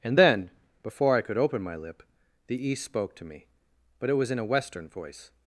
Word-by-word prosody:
"And 120 +3 -2
then, 110 - +7 0.3
before 130 +4 +2
I 115 - +3
could 110 +1 -5
open 140 -8 +1
my 85 -3 -8
lip, 80 +1 -14 0.5
the 120 - -3
East 135 +1 -4
spoke 100 -7 -5
to - - -17
me, 75 -3 -17 0.5
but 130 - -3
it - - +3
was 135 -2 +1
in 130 - -2
a 115 - -4
Western 130 -10 -2
voice. - - -14
120 Hz, 215 wpm, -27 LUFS, 90-135 Hz, 0.5 s, then